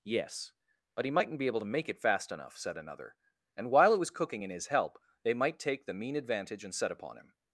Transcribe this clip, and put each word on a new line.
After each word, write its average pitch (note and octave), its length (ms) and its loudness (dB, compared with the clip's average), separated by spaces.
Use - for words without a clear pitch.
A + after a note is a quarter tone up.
'Yes: - 500 -4
but A2+ 100 -2
he C3+ 60 -2
mightn't D3+ 280 0
be C3+ 80 0
able A2+ 120 0
to G#2 60 -4
make C3+ 220 -2
it G2+ 140 -6
fast G#2 300 2
enough,' D2 260 -10
said E2+ 200 -6
another; C#2+ 380 -12
'and A2+ 140 -6
while D#3+ 240 10
it G3+ 60 2
was E3+ 100 0
cooking A#2+ 340 -4
in F#2+ 80 -8
his F2+ 180 -8
help, A#2 300 0
they A2+ 100 2
might C#3+ 260 0
take C#3 260 -4
the F#2+ 80 -6
mean A#2+ 220 -6
advantage A2 480 -4
and F#2 100 -10
set F#2+ 180 0
upon A#1 260 -12
him.' - 160 -20